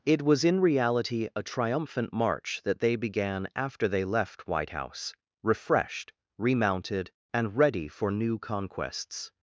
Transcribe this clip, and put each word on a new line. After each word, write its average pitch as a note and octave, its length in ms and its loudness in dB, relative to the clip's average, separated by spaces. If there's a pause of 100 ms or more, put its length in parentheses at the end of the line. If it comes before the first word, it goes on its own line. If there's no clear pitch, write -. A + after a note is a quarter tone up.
It D3 180 4
was D3 200 6
in F3 160 4
reality A#2+ 760 2
a G#2 60 -2
triumphant B2 720 -2
march G#2+ 500 0
that G2 160 0
they A#2 160 2
began G2 580 -2
after C3+ 320 -2
they F#2+ 200 2
left G2+ 420 -2
White D#2 220 -2
House, - 440 -10 (280)
refreshed, - 720 -2 (240)
remounted G2+ 760 0 (220)
and A2+ 240 -2
ready C3 320 2
for G#2 200 -2
new A2+ 280 0
conquests. - 920 -6 (180)